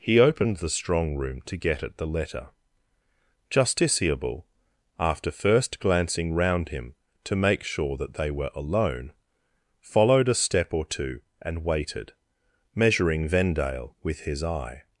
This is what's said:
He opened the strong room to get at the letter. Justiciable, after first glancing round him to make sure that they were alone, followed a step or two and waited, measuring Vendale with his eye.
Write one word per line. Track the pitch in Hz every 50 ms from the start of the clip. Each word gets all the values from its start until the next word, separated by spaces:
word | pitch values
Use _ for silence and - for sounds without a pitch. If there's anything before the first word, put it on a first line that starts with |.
| -
He | - 113 117
opened | 123 151 156 - - 117 104
the | - 87 80
strong | - - - - 87 82 82 78 73
room | 69 67 65 65 62 -
to | - 98
get | 85 - 85 76 - 73
at | 58 -
the | - 82
letter. | 78 78 80 78 - - 60 - - _ _ _ _ _ _ _ _ _ _ _ _ _ _ _ _ _ _ _ _
Justiciable, | - 135 127 - - - 170 156 - - 98 80 71 65 - 62 60 76 - _ _ _ _ _ _ _ _ _ _
after | - 85 82 78 - - -
first | - - - 98 110 123 131 - - -
glancing | - 98 87 87 87 90 - - 82 82 80
round | 85 90 92 90 87 82 -
him | - 67 60 62 - _ _ _ _ _ _
to | - 104
make | 95 98 98 104 -
sure | - - - - 78 69 69
that | 67 71 69 -
they | - 78 76
were | 73 71 71 67 -
alone, | - 71 73 87 110 110 82 64 62 64 71 _ _ _ _ _ _ _ _ _ _ _ _ _ _
followed | _ - - 110 110 120 131 135 127
a | 123 117
step | - - - - 90 85 _ -
or | 80 78
two | _ - - 73 65 64 60 _ _ _ _ -
and | 85 82 82 80
waited, | 82 80 78 76 - - - 52 - _ _ _ _ _ _ _ _ _ _ _ _ _
measuring | 104 113 113 101 - 92 82 78 78 80
Vendale | 76 87 90 95 92 82 76 71 67 65 64 60 - _ _
with | - 80 76 -
his | - - 73 71 82
eye. | 82 85 76 64 60 62 69 _ _ _ _